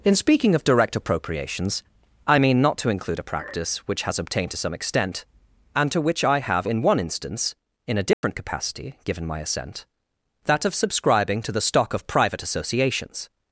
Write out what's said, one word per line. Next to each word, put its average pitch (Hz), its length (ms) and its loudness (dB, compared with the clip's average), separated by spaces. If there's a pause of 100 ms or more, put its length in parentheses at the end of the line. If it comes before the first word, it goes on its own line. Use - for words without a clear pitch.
In 202 120 6
speaking 233 400 4
of 156 80 0
direct 120 320 4
appropriations 85 880 -2 (420)
I 151 140 6
mean 131 240 6
not 147 160 2
to 123 120 0
include 90 300 -2
a - 100 -12
practice - 580 -6
which 101 160 -4
has 95 140 -2
obtained 90 340 -4
to - 60 -8
some 82 160 -4
extent, 95 500 -4 (500)
and 143 160 2
to 170 120 0
which 156 220 0
I 139 160 2
have 92 280 0
in 113 160 0
one 175 160 4
instance, - 560 -4 (320)
in 117 100 0
a 101 60 0
different - 320 0
capacity, - 680 -8
given 85 220 -4
my 78 140 -4
assent - 460 -8 (580)
that 151 220 0
of 190 80 0
subscribing 110 680 2
to 110 100 -6
the 104 100 0
stock - 320 2
of - 140 -6
private 110 340 2
associations. - 840 -2 (240)